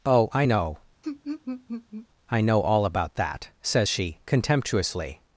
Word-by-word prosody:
"Oh, 125 -5 +5
I 140 +2 +3
know. 105 - +1 1.5
I 115 -3 +1
know 110 -1 +4
all 105 0 +3
about 95 - -2
that," - - -4
says 105 - +3
she, 90 -5 -1
contemptuously. 130 - 0
110 Hz, 125 wpm, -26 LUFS, 100-125 Hz, 1.5 s, Oh